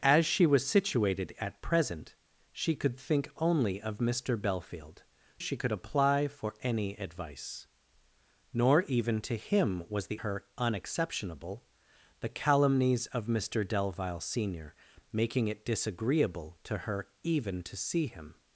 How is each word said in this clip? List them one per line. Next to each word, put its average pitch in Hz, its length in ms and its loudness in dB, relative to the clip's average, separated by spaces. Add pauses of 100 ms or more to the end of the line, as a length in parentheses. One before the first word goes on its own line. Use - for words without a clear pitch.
As 151 220 6
she - 220 4
was 139 180 6
situated 98 720 2
at 104 220 -6
present, - 540 0 (360)
she - 240 -2
could 127 240 -2
think 143 380 0
only 139 440 2
of 107 200 -4
Mister 120 340 0
Belfield 92 680 -4 (340)
she - 200 -6
could 120 140 -2
apply 139 560 2
for 107 340 -6
any 110 380 0
advice. 85 680 -8 (880)
Nor 131 300 4
even 117 380 0
to 120 140 -4
him 107 540 0
was 104 180 -4
the - 140 -6
her 101 280 -4 (140)
unexceptionable, 101 1040 -4 (580)
the - 80 -6
calumnies 135 800 2
of 110 200 -4
Mister 110 360 0
Delvile 95 560 -2
senior 90 540 -4 (420)
making 113 300 2
it 107 180 -4
disagreeable 104 1000 0
to 104 160 -4
her 101 280 -6 (140)
even 107 400 -2
to - 140 -12
see 160 320 -2
him. 78 280 -12 (220)